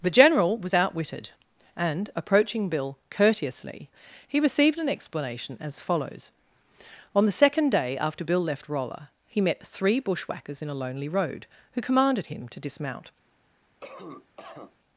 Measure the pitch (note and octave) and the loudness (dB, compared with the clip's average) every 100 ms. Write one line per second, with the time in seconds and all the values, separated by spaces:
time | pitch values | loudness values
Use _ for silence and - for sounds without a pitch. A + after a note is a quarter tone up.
0 | F3+ A#3 D4 D4 F3 A3+ F3+ G3 G3+ E3 | 4 8 8 8 2 0 2 2 2 -2
1 | D#3+ - G#2+ _ _ _ _ - E3+ D3+ | -6 -8 -12 _ _ _ _ -4 -2 -2
2 | G#3 - - G3+ A3 A3+ G3 D3+ C3+ C#3 | -4 -8 4 4 4 -2 -2 -2 -4 -10
3 | _ - G#3 A3 C3+ - - - D3 _ | _ 4 4 4 -4 -6 -12 -14 -16 _
4 | - - - C#4+ D4 - D4 D#4 D#4 F#3 | -20 -20 -4 2 2 4 4 4 -4 -4
5 | - D#3+ C3+ A#2+ - B2+ D3+ - - E3+ | -4 -4 -4 -6 -10 -8 -10 -8 -2 -2
6 | C3+ - - _ _ _ _ _ - - | -2 -10 -16 _ _ _ _ _ -20 -20
7 | - G3+ G#3+ - C#4+ D#4 D4 G3 B2+ C3 | 0 4 4 6 4 4 2 2 0 -2
8 | D#3 - D#3 F3+ E3 D#3 - D3 B2+ - | -4 -4 0 0 0 -4 -4 -6 -4 -10
9 | D3 _ _ G#3+ F#3 - - - F#3+ B3 | -16 _ _ 0 2 0 -8 -2 0 2
10 | G3 F3 - - - C#3+ D3+ C#3 B2+ C3+ | 0 -4 -4 -8 -8 -8 -6 -6 -6 -6
11 | C#3+ F#3 D#3+ - - _ _ - A3 B3+ | -4 -2 -2 -6 -16 _ _ -8 2 4
12 | C4+ B3 - B2+ A#2+ - C#3 - D3 B2+ | 4 0 -4 -10 -10 -10 -10 -6 -8 -8
13 | - _ _ _ _ _ _ _ - - | -16 _ _ _ _ _ _ _ -20 -16
14 | F3+ - _ - - D3 G#2 _ _ | -16 -16 _ -20 -18 -18 -20 _ _